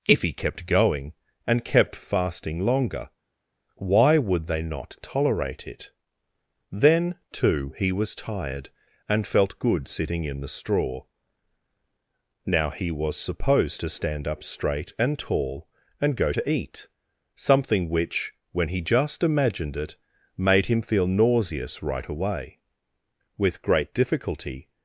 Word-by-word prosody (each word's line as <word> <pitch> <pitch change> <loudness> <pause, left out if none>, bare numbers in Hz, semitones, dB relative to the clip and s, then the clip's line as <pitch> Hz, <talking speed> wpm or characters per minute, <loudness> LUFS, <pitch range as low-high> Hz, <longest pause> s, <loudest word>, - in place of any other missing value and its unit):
If - - +7
he - - -1
kept - - -4
going 70 +2 +2 0.3
and 120 0 +1
kept - - +4
fasting 85 -1 -2
longer, 130 0 0 0.7
why 110 - +5
would 90 - 0
they 80 -1 -2
not 80 -5 -8
tolerate - - -1
it? - - -12 0.8
Then, 165 - +4 0.2
too, 70 -1 0
he 95 -1 +1
was 100 +3 -2
tired 70 -11 -6 0.4
and 105 0 +1
felt 100 -1 +2
good 90 - 0
sitting 85 -1 -2
in 70 -1 -5
the 70 - -7
straw. 65 -1 -1 1.4
Now 80 -5 +2
he 85 +3 -4
was 75 -1 -2
supposed - - +1
to - - -3
stand 75 -1 -2
up 75 0 -5
straight 75 +1 -3
and 135 +6 +1
tall 70 +1 -3 0.3
and 145 -2 +1
go - - +1
to - - -2
eat, - - -3 0.5
something 110 -11 +3
which, 85 0 -1 0.2
when 85 -2 0
he 90 +1 -3
just 130 - +2
imagined 120 - +1
it, 75 +1 -6 0.4
made 95 +1 +5
him 115 -1 +1
feel 100 -5 +1
nauseous 100 - +2
right - - -4
away. 95 +7 -5 0.8
With - - 0
great - - +1
difficulty 65 +1 -2
90 Hz, 135 wpm, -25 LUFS, 75-115 Hz, 1.4 s, If